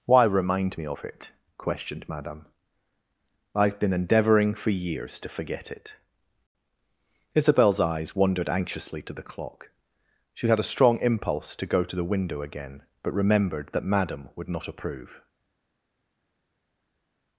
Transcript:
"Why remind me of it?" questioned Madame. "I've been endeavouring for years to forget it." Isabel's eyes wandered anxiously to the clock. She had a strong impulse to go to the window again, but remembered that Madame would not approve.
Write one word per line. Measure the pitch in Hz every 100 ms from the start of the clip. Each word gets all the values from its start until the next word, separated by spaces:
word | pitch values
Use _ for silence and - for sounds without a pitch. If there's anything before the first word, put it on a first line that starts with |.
"Why | - 127
remind | 113 98 90 92 95 -
me | 76
of | 71
it?" | - - - _ _ -
questioned | - 85 - 78 -
Madame. | 76 73 76 - _ _ _ _ _ _ _ _ _ _
"I've | 104 104 101
been | 101
endeavouring | 90 90 110 110 107 104
for | 101 113
years | 95 90 69 62 -
to | -
forget | - 78 76 -
it." | - - - _ _ _ _ _ _ _ _ _ _ _ _ _
Isabel's | 156 143 143 110 95
eyes | 82 80 80
wandered | 98 95 90 82
anxiously | 90 85 - - 78
to | -
the | 71
clock. | - - 73 _ - _ _ _ _ _ _
She | - 113
had | 110
a | -
strong | - 127 117
impulse | 120 113 - 76 - -
to | 95
go | 92
to | 90 90
the |
window | 87 98 90 73
again, | 73 73 69 69 _ _
but | -
remembered | 85 101 107 95 78 73
that | 87
Madame | 85 101 87 73 67
would | - 85
not | 85 -
approve. | - 85 67 62 - _ _ _ _ _ _ _ _ _ _ _ _ _ _ _ _ _ _ _ _ _